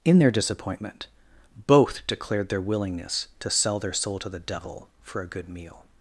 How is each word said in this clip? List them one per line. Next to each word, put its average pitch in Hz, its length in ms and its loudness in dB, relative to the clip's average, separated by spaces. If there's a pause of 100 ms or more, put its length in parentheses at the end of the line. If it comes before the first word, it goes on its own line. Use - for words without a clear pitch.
In 175 160 8
their 143 140 8
disappointment, - 760 -6 (580)
both 143 400 4
declared 101 420 -4
their 98 120 -2
willingness 95 680 -4 (140)
to 101 100 -6
sell 104 300 -2
their 95 120 -6
soul 98 280 -6
to 104 80 -10
the 92 100 -10
Devil - 480 -12 (160)
for - 180 -8
a 92 60 -10
good 87 240 -10
meal. 87 380 -16 (140)